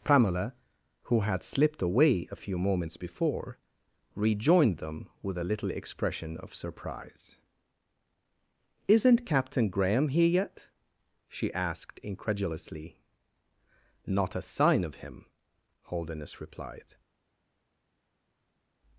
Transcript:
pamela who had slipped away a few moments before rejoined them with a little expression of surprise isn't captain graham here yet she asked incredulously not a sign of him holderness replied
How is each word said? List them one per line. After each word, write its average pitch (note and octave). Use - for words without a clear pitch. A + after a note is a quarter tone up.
pamela G#2+
who A#2
had G2+
slipped -
away G2
a -
few F#2+
moments F2+
before A2+
rejoined A2
them D#2+
with F#2+
a E2+
little G2
expression -
of -
surprise -
isn't A#3
captain C3
graham G2
here E3+
yet -
she -
asked F2
incredulously F#2
not F#2+
a F#2
sign D3
of D#2
him C2
holderness D#2+
replied D2